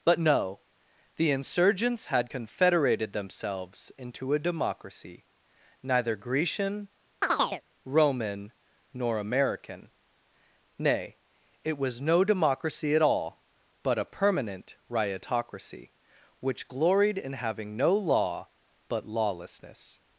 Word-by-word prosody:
But 170 Hz, +1 st, +5 dB
no, 145 Hz, -, +2 dB, 0.6 s
the 160 Hz, -2 st, +3 dB
insurgents 195 Hz, -, +3 dB
had 120 Hz, 0 st, +1 dB
confederated 130 Hz, -, +2 dB
themselves 95 Hz, -1 st, -4 dB
into 130 Hz, +2 st, -5 dB
a 150 Hz, -, +4 dB
democracy 165 Hz, 0 st, -4 dB, 0.6 s
neither 125 Hz, -3 st, +2 dB
Grecian, 180 Hz, -, -1 dB, 1.0 s
Roman, 120 Hz, -8 st, +1 dB, 0.4 s
nor 120 Hz, -3 st, -1 dB
American. 125 Hz, +7 st, -2 dB, 0.9 s
Nay, -, -, 0 dB, 0.5 s
it 155 Hz, -2 st, -2 dB
was 130 Hz, -2 st, -1 dB
no 165 Hz, +5 st, +5 dB
democracy 155 Hz, -5 st, +2 dB
at 155 Hz, -, +5 dB
all, 150 Hz, -, +2 dB, 0.4 s
but -, -, +1 dB
a -, -, 0 dB
permanent 135 Hz, -, -1 dB
Riotocracy, 115 Hz, +1 st, -3 dB, 0.5 s
which 130 Hz, 0 st, -2 dB
gloried 190 Hz, +9 st, +3 dB
in 135 Hz, -6 st, -6 dB
having 110 Hz, -4 st, -5 dB
no 170 Hz, -, +4 dB
law 200 Hz, -6 st, 0 dB, 0.4 s
but -, -, -3 dB
lawlessness. 105 Hz, -5 st, -4 dB
135 Hz, 100 wpm, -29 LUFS, 110-165 Hz, 1.0 s, But